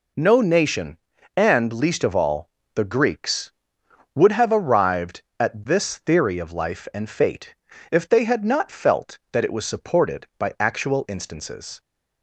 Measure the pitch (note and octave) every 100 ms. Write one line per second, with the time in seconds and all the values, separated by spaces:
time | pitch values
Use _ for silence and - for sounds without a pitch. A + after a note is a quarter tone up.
0 | _ - E3+ B3 G3+ E3+ D3+ - D#2 D2+
1 | _ _ _ - A3 C3+ A#2 A2+ D#3 E3+
2 | A2 F2+ D#2 D2 - _ _ - G#2 B2
3 | C3+ - - - - _ _ _ _ _
4 | _ C3+ G3 G#3 A#3 G#3+ D#3+ G#2+ F#2 F2+
5 | F2 - _ _ A2+ G#2+ A2 F#3+ - -
6 | - E3+ A#2+ F2 D#2+ E2 E2 E2+ - G#2
7 | G#2+ - G#2 - - _ _ - - E3+
8 | - A#3 A3+ A#3+ G#3 C#4+ - - C3+ D#2+
9 | - - _ A#2+ - A2 - G#2 - F3
10 | A#2 C2+ - _ G2+ - G#2+ - C#3 C3+
11 | - F#2+ - D#2 - - - - _ _
12 | _ _